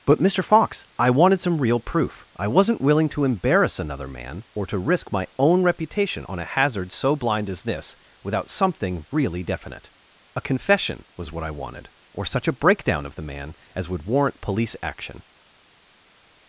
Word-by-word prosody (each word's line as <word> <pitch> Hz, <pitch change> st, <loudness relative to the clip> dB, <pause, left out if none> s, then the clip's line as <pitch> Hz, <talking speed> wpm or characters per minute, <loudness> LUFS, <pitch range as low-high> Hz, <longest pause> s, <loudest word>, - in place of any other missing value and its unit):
"But 145 Hz, -, +5 dB
Mister 190 Hz, +3 st, +3 dB
Fox, 215 Hz, +4 st, +3 dB
I 125 Hz, +1 st, +4 dB
wanted 180 Hz, +8 st, +6 dB
some 175 Hz, -4 st, 0 dB
real 120 Hz, -1 st, +3 dB
proof. -, -, -3 dB
I 95 Hz, -, -3 dB
wasn't 200 Hz, -, +3 dB
willing 150 Hz, +3 st, +4 dB
to 145 Hz, -, -2 dB
embarrass 125 Hz, -9 st, +3 dB
another 70 Hz, -3 st, -7 dB
man, 65 Hz, -, -12 dB
or 105 Hz, -2 st, -3 dB
to 100 Hz, 0 st, -4 dB
risk 170 Hz, -, 0 dB
my 95 Hz, -2 st, -2 dB
own 160 Hz, +7 st, +5 dB
reputation 180 Hz, +3 st, 0 dB
on 95 Hz, -3 st, -8 dB
a 85 Hz, -, -6 dB
hazard 105 Hz, -7 st, 0 dB
so 140 Hz, +3 st, +1 dB
blind 105 Hz, -5 st, -1 dB
as 90 Hz, -, -4 dB
this, -, -, -4 dB, 0.3 s
without -, -, -3 dB
something 95 Hz, -, -1 dB
really 90 Hz, -, -1 dB
definite. -, -, -8 dB, 0.5 s
A -, -, -3 dB
confession 195 Hz, +10 st, +1 dB
was 85 Hz, -3 st, -9 dB
what 85 Hz, -1 st, -6 dB
I 80 Hz, -, -5 dB
wanted, 70 Hz, -3 st, -11 dB, 0.2 s
or -, -, -6 dB
such -, -, -1 dB
a -, -, +1 dB
breakdown 70 Hz, -1 st, +2 dB
of 70 Hz, -, -13 dB
the -, -, -10 dB
man 70 Hz, +1 st, -10 dB, 0.2 s
as 90 Hz, -1 st, -5 dB
would 90 Hz, -, -6 dB
warrant 135 Hz, +6 st, 0 dB
police 110 Hz, +3 st, -1 dB
action. -, -, -8 dB
115 Hz, 180 wpm, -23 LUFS, -, 0.5 s, wanted